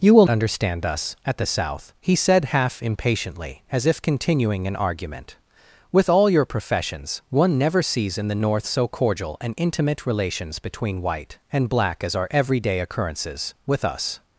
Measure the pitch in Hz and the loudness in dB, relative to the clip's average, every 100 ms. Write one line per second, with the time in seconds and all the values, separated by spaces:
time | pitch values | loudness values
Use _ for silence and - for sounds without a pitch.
0 | 196 226 185 113 110 - 95 87 85 76 | 10 8 8 4 0 0 -2 0 -4 -4
1 | - - - - 92 - 80 71 - _ | -8 -6 -6 -2 -2 -2 -4 -6 -14 _
2 | - 185 - 185 147 139 127 - 117 107 | 0 2 4 4 4 0 0 -2 -4 -2
3 | 123 113 95 87 85 - _ 131 135 156 | 0 0 -4 -8 -12 -12 _ 0 0 0
4 | - 143 - 156 113 98 92 101 98 82 | 0 0 0 2 2 0 -2 -2 -2 -2
5 | 85 65 - - _ _ _ _ _ 180 | -8 -10 -16 -20 _ _ _ _ _ 2
6 | 185 175 208 170 131 110 - 95 - 78 | 4 4 6 4 2 -4 -2 -4 -4 -10
7 | 76 - _ 127 185 139 143 180 - - | -10 -12 _ 2 2 4 2 2 0 -2
8 | 101 98 104 104 107 107 - - 120 - | -2 -2 -2 0 0 0 -2 -2 -2 0
9 | 120 95 80 78 117 110 170 - 147 151 | 0 0 -6 -6 -8 -2 -2 0 -2 -2
10 | 131 107 92 - 82 - 92 - 110 95 | -2 -2 -2 -4 -8 -8 -10 -6 -4 -4
11 | 87 80 71 - _ 143 123 123 98 80 | -4 -6 -10 -20 _ -2 0 2 0 -2
12 | 90 95 92 147 127 131 104 92 87 - | -4 -2 0 0 0 0 0 -2 -2 -4
13 | 90 76 85 71 - - - 139 90 65 | -4 -6 -10 -8 -12 -10 -4 -2 -2 -4
14 | - - _ | -8 -10 _